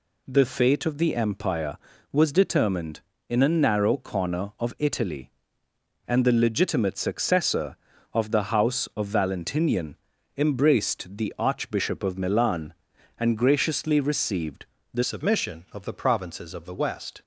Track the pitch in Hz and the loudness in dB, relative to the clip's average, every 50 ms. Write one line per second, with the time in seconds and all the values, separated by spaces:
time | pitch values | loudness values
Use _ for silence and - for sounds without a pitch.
0 | _ _ _ _ _ - 127 139 131 127 - - 127 127 143 143 - 165 147 143 | _ _ _ _ _ 2 4 4 4 4 2 2 4 4 4 2 0 -4 -2 0
1 | 165 165 - 117 113 104 98 - - 104 87 82 78 73 73 - _ - - - | 0 0 2 0 0 0 -2 -2 -2 -2 -2 0 -2 -4 -6 -8 _ -20 -20 -20
2 | _ _ - 139 160 151 143 190 196 - - 156 117 104 95 87 82 80 78 - | _ _ 2 2 2 4 4 2 2 4 2 2 2 2 0 -2 -4 -6 -10 -12
3 | _ _ _ _ _ _ 120 120 135 151 170 165 147 117 104 104 101 107 123 139 | _ _ _ _ _ _ 2 2 4 4 4 4 4 4 4 4 4 2 2 0
4 | _ - - 101 92 90 87 87 98 104 _ _ 117 120 - _ 147 147 - - | _ -4 -2 -2 0 0 -2 -2 -4 -6 _ _ -4 -4 -2 _ -2 -2 0 -2
5 | 117 92 78 69 64 _ _ _ _ _ _ _ _ _ _ _ _ _ _ _ | -2 -4 -4 -8 -10 _ _ _ _ _ _ _ _ _ _ _ _ _ _ _
6 | _ - 120 127 123 127 120 117 117 117 110 123 180 - - 131 107 95 - - | _ 0 0 4 4 4 4 4 4 2 2 0 0 0 2 0 0 -2 -2 -2
7 | - 101 92 - - - 180 180 - - - 85 76 71 76 _ _ _ _ _ | -6 -4 -4 -4 0 2 2 2 2 0 -2 -2 -4 -6 -10 _ _ _ _ _
8 | _ _ - 117 107 107 110 107 98 - 113 107 107 120 131 - - - _ 110 | _ _ -2 -2 0 2 0 0 0 2 2 2 2 2 0 -4 -8 -6 _ -6
9 | 104 101 104 107 95 95 95 90 85 - - 151 170 160 117 92 82 76 76 _ | -6 0 0 0 0 0 -2 -4 -6 -4 -2 0 0 2 0 0 -2 -6 -10 _
10 | _ _ _ _ _ _ _ - 147 156 139 120 139 156 143 110 - - - - | _ _ _ _ _ _ _ -2 0 0 2 2 4 4 4 2 0 -2 -8 -8
11 | - 90 98 104 110 - - - 110 131 139 - - - - 101 - - 95 - | -10 -14 -6 -4 -4 -4 -2 -2 -2 -2 -2 -2 -8 -4 -4 -2 -2 -2 -4 -2
12 | - 98 90 92 92 92 101 110 120 113 90 82 78 78 - _ _ _ _ _ | -2 -4 -2 -2 -2 0 2 2 2 2 0 -2 -6 -8 -12 _ _ _ _ _
13 | _ _ _ _ 117 117 113 107 117 131 147 139 - 160 147 - - 156 151 147 | _ _ _ _ 0 0 0 2 2 2 2 2 0 -2 -4 -4 -2 0 0 0
14 | 135 143 147 - - - 104 87 80 76 69 - - _ _ _ _ _ - 120 | 2 0 -2 -2 -2 -2 -2 -2 -2 -4 -8 -12 -20 _ _ _ _ _ -4 -2
15 | 123 - - 92 135 190 220 - - 104 82 80 90 _ - 101 95 110 - - | -2 -2 -4 -4 -2 0 0 0 -2 -6 -8 -12 -16 _ -14 -8 -8 -8 -8 -2
16 | - 135 120 107 95 87 - - 87 82 87 87 82 90 92 107 143 131 95 - | 2 2 2 2 0 -8 -10 -12 -12 -10 -10 -10 -10 -10 -4 -4 -2 -4 -4 -6
17 | - - _ - _ | -12 -16 _ -16 _